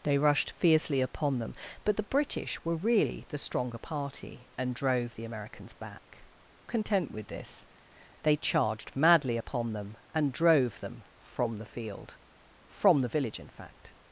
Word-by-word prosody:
They 145 -1 +2
rushed 145 0 +3
fiercely 155 -5 +4
upon 135 +1 -1
them, 115 - -5 0.3
but 210 -1 +1
the 215 - 0
British 280 +7 -2
were 165 0 0
really 215 +6 +1
the 145 - -4
stronger 125 -4 +2
party 140 -2 -7
and 125 -1 -2
drove 125 -2 -1
the 115 - -7
Americans 110 -2 -10
back. - - -14 0.4
Content 210 - 0
with 110 -1 -8
this - - -3 0.6
they 150 -1 +5
charged 125 -8 0
madly 145 -5 +5
upon 115 -1 -3
them 105 +1 -8 0.2
and 150 -4 +1
drove 145 -7 +3
them - - -9 0.2
from 115 -3 -3
the 110 - -9
field 110 -3 -9 0.5
from 140 - +4
the 125 - 0
village, 130 -3 -2
in - - -14
fact. - - -17
135 Hz, 155 wpm, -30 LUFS, 115-160 Hz, 0.6 s, they